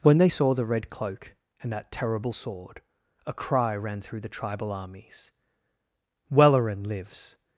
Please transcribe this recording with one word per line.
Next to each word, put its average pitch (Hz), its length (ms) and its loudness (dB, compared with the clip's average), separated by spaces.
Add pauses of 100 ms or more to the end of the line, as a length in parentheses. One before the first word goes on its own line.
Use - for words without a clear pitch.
When 151 160 8
they 180 120 8
saw 135 280 2
the 123 100 -2
red 113 260 -4
cloak - 440 -10 (260)
and 117 120 -6
that - 180 -8
terrible 113 420 -4
sword 95 520 -12 (460)
a 147 60 -8
cry 117 420 0
ran 104 260 -6
through 110 200 -10
the 110 120 -12
tribal 104 380 -6
armies, 95 580 -12 (1000)
'Welleran 131 500 4
lives!' 101 540 -10 (220)